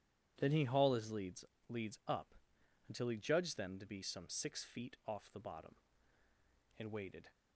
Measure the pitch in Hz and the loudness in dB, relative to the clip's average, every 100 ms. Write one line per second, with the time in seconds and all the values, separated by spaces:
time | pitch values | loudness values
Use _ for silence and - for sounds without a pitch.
0 | _ _ _ - 139 156 131 139 139 123 | _ _ _ 0 4 4 4 6 6 6
1 | 110 107 92 - - _ - 120 110 - | 0 -2 -4 -6 -16 _ -6 -4 -4 -4
2 | - 117 - - _ _ _ _ - - | -2 -2 -2 -20 _ _ _ _ -12 -2
3 | 120 113 - 160 175 - 92 95 101 98 | 0 0 4 4 4 -4 -4 -4 -8 -6
4 | 92 98 87 - 147 - - - 123 - | -6 -8 -6 -4 -4 -6 -8 -8 -10 -8
5 | - 101 - 104 101 80 - - _ _ | -6 -6 -6 -10 -8 -8 -10 -20 _ _
6 | _ _ _ _ _ _ _ - 110 107 | _ _ _ _ _ _ _ -10 -6 -6
7 | 95 80 - _ _ | -6 -10 -18 _ _